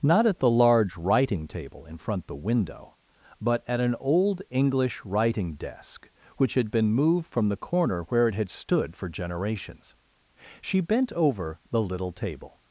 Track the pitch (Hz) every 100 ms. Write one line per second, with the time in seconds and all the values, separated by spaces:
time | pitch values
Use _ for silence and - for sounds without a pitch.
0 | 139 180 233 - 127 117 120 117 101 87
1 | 85 113 135 90 78 87 69 - - 80
2 | - 98 - 71 85 120 87 - - _
3 | _ _ - - 113 120 - 123 123 120
4 | 135 170 202 180 - 127 139 131 127 -
5 | 104 101 117 113 87 73 76 - - -
6 | - _ - - 131 131 110 113 107 113
7 | 156 175 165 123 107 101 - 180 151 90
8 | 87 120 120 101 101 - - 175 82 -
9 | 90 80 87 87 104 110 - - - _
10 | _ _ _ _ - - - 190 170 226
11 | 262 - 156 104 80 80 _ 117 101 90
12 | 92 87 101 71 - _ _